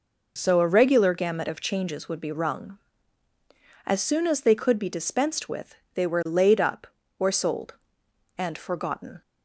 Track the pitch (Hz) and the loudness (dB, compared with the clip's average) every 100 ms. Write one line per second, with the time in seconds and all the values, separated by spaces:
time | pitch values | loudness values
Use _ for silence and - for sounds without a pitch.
0 | _ _ _ - - 175 170 196 262 262 | _ _ _ -4 2 4 6 6 6 6
1 | 190 175 175 165 - 160 - 196 185 147 | 4 2 -4 -4 -6 -6 -4 -4 -4 -6
2 | - 160 156 151 160 131 - 196 _ _ | -8 -8 -6 -4 -4 -4 -10 -18 _ _
3 | _ _ _ _ _ _ _ _ - 196 | _ _ _ _ _ _ _ _ -4 -4
4 | - 302 339 285 233 220 - 214 190 170 | -2 -2 0 2 2 2 2 0 -2 -6
5 | - - 302 - - - - - _ - | -4 -2 -2 -4 -8 -10 -10 -20 _ -4
6 | 180 170 165 170 190 214 156 - - _ | -2 -2 0 4 6 6 2 -2 -20 _
7 | _ _ 190 190 175 - - _ _ _ | _ _ -2 0 -2 -2 -8 _ _ _
8 | _ _ _ - 180 151 - 170 160 - | _ _ _ -8 -8 -8 -8 -6 -4 -6
9 | - 165 _ _ | -8 -16 _ _